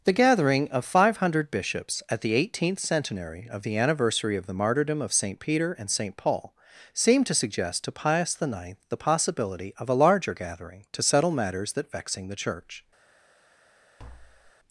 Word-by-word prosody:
The 195 Hz, -, +4 dB
gathering 150 Hz, -, +5 dB
of 125 Hz, -1 st, -1 dB
five 200 Hz, -, +5 dB
hundred 155 Hz, -6 st, 0 dB
bishops -, -, -3 dB
at -, -, -3 dB
the 115 Hz, -, -1 dB
eighteenth 175 Hz, -, 0 dB
centenary 100 Hz, -, -4 dB
of 105 Hz, -4 st, -10 dB
the 110 Hz, 0 st, -4 dB
anniversary 115 Hz, -5 st, +1 dB
of 95 Hz, -2 st, -7 dB
the 95 Hz, -, -8 dB
martyrdom 145 Hz, +10 st, 0 dB
of 125 Hz, -9 st, -5 dB
Saint 100 Hz, -1 st, +2 dB
Peter 160 Hz, +3 st, -1 dB
and 105 Hz, -, -7 dB
Saint 100 Hz, -3 st, -2 dB
Paul -, -, -3 dB, 0.4 s
seemed 240 Hz, +3 st, +4 dB
to 175 Hz, -, -1 dB
suggest 105 Hz, -9 st, -1 dB
to -, -, -6 dB
Pius 165 Hz, +3 st, 0 dB
the 165 Hz, -, -4 dB
Ninth. 95 Hz, -6 st, -9 dB
the 120 Hz, -, -5 dB
possibility 125 Hz, -, -1 dB
of -, -, -10 dB
a 130 Hz, 0 st, +2 dB
larger 185 Hz, +7 st, +5 dB
gathering 90 Hz, +3 st, -12 dB
to -, -, -6 dB
settle 155 Hz, +4 st, +5 dB
matters 100 Hz, -, -3 dB
that -, -, -6 dB
vexing 95 Hz, -1 st, -6 dB
the 100 Hz, 0 st, -10 dB
Church. -, -, -7 dB
125 Hz, 170 wpm, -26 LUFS, 100-165 Hz, 0.4 s, gathering